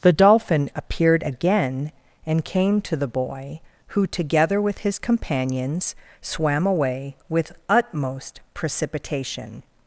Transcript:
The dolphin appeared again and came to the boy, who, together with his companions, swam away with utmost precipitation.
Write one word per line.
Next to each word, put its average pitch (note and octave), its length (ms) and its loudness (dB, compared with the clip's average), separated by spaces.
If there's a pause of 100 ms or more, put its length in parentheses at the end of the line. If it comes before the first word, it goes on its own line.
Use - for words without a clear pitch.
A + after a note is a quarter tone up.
The F3+ 100 6
dolphin F#3 640 4
appeared E3 480 2
again D3 680 0 (340)
and D#3+ 180 0
came G3 380 0
to - 140 -4
the C#3 120 -2
boy, C3+ 520 -6 (280)
who, G3 180 0
together E3 560 0
with G#3 160 -2
his G3+ 200 -2
companions, C3 960 -2 (280)
swam D3+ 440 0
away C#3 500 -2 (120)
with D#3+ 240 -2 (160)
utmost D3 720 -2 (140)
precipitation. C3+ 1080 -6 (220)